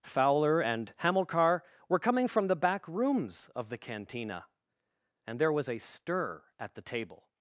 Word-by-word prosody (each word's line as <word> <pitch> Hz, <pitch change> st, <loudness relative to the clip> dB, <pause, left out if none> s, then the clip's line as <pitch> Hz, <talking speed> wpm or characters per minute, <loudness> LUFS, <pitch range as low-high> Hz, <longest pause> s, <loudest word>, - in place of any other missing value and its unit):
Fowler 150 Hz, +4 st, +4 dB
and 115 Hz, -8 st, -1 dB
Hamilcar 170 Hz, -1 st, +3 dB, 0.2 s
were 185 Hz, +1 st, +3 dB
coming 250 Hz, +3 st, +3 dB
from 220 Hz, -4 st, +1 dB
the 185 Hz, -, +3 dB
back 180 Hz, +3 st, +1 dB
rooms 245 Hz, +9 st, -1 dB
of 125 Hz, -3 st, -7 dB
the 120 Hz, -, -7 dB
cantina, 110 Hz, -1 st, -9 dB, 0.8 s
and 115 Hz, +1 st, -8 dB
there 155 Hz, 0 st, +4 dB
was 145 Hz, -3 st, -1 dB
a 120 Hz, -, -3 dB
stir -, -, -5 dB
at -, -, -10 dB
the -, -, -13 dB
table. 115 Hz, -2 st, -8 dB
155 Hz, 160 wpm, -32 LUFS, 120-185 Hz, 0.8 s, Fowler